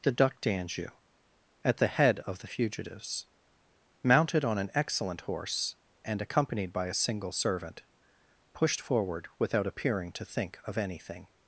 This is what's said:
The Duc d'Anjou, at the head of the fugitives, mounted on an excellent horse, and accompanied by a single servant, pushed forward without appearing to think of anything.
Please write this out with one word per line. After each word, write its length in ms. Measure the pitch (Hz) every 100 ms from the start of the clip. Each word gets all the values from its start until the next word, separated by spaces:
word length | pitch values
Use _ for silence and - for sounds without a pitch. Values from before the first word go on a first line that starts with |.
The 80 | 139
Duc 300 | 120 135 -
d'Anjou, 460 | 117 95 87 - 85 - _ _ _ _ _ _
at 140 | 131 -
the 100 | 110
head 340 | - 139 101
of 200 | - 95
the 80 | -
fugitives, 800 | - 113 - 92 92 - - - _ _ _ _ _ _ _
mounted 440 | 127 131 160 160
on 120 | 135 104
an 140 | 98
excellent 500 | 143 151 - 98 85
horse, 520 | - 85 87 - - - _ _
and 160 | - 104
accompanied 520 | 104 - 143 110 92
by 140 | 92 90
a 80 |
single 380 | 87 - 107 95
servant, 500 | - 113 92 82 - _ _ _ _ _ _ _
pushed 280 | - 160 -
forward 460 | - 123 92 82 - _
without 260 | 113 110 98
appearing 460 | - 139 101 87
to 120 | -
think 340 | 104 - 90 -
of 140 | - -
anything. 500 | 98 85 - 87 87 _